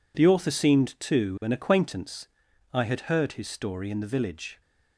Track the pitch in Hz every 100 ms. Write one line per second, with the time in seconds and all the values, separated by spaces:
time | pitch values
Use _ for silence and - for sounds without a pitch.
0 | _ - 165 185 170 - 147 139 127 -
1 | - 143 101 95 110 123 - 196 - 95
2 | - - - _ _ _ _ 127 110 123
3 | - 165 143 - 104 - 107 92 101 104
4 | 104 135 107 78 - - _ _ _